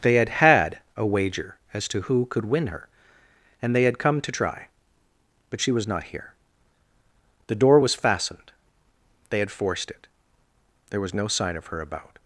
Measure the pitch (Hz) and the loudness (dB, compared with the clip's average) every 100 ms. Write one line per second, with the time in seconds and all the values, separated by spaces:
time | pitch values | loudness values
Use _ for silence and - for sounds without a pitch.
0 | 120 120 113 - 160 135 78 - _ - | 4 2 2 4 6 6 2 -6 _ -6
1 | 110 101 98 92 92 - _ 107 - 107 | -2 0 -2 -4 -12 -16 _ -10 -6 -6
2 | - 127 123 120 107 147 139 - - _ | 0 -2 0 -4 -2 -2 -2 -8 -14 _
3 | _ _ _ _ _ _ 120 123 123 120 | _ _ _ _ _ _ 0 2 2 2
4 | 147 147 - - 90 - - _ _ _ | 0 0 -4 -4 -4 -4 -18 _ _ _
5 | _ _ _ _ _ 101 - 120 104 90 | _ _ _ _ _ -4 -2 0 -2 -6
6 | - 73 - _ _ _ _ _ _ _ | -6 -14 -14 _ _ _ _ _ _ _
7 | _ _ _ _ - 107 131 147 131 - | _ _ _ _ -8 2 6 6 6 0
8 | 117 95 - 92 - _ _ _ _ _ | 0 0 -4 -12 -20 _ _ _ _ _
9 | _ _ _ 107 101 - 98 87 - - | _ _ _ -4 -4 -4 -4 -4 -10 -14
10 | - _ _ _ _ _ _ _ _ 104 | -20 _ _ _ _ _ _ _ _ -6
11 | 95 104 104 - 92 82 - 82 76 76 | -4 -4 -4 -2 -4 -6 -10 -12 -10 -12
12 | - - | -14 -20